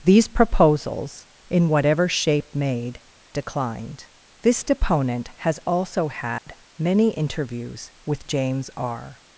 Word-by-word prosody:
These 210 +5 +8
proposals, 155 -10 +2 0.2
in 170 -2 +3
whatever 155 +4 +4
shape 150 -4 +1
made, 125 -4 -3 0.3
declined. 130 -2 -6 0.3
This 235 +1 +4
deponent 135 - 0
has 160 -2 -1
also 175 -2 -1
had 120 -3 -7 0.2
many 195 +7 +3
interviews 140 - -6
with 150 -2 -4
James 135 -2 -2
R. 115 - -8
150 Hz, 110 wpm, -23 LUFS, 130-175 Hz, 0.3 s, These